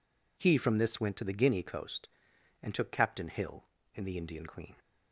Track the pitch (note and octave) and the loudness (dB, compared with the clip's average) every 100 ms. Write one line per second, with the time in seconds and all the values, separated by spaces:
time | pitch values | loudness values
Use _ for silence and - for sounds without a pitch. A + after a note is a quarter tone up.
0 | _ _ _ _ F#3 D3 - G#2+ A2+ - | _ _ _ _ 4 6 4 4 2 0
1 | G#2+ - G2 G2 C3 G2 - D#2+ - - | -4 -2 -6 2 4 2 -4 -8 -8 -10
2 | - _ _ _ _ _ A2 G2+ A2 - | -12 _ _ _ _ _ -6 -4 -4 2
3 | A#2 - E2 - E2 D2+ _ _ _ - | 0 0 -6 -4 -6 -6 _ _ _ -8
4 | F#2+ F2+ E2 D#2+ F2 - - - _ _ | -6 -4 -6 -8 -10 -12 -14 -16 _ _
5 | _ | _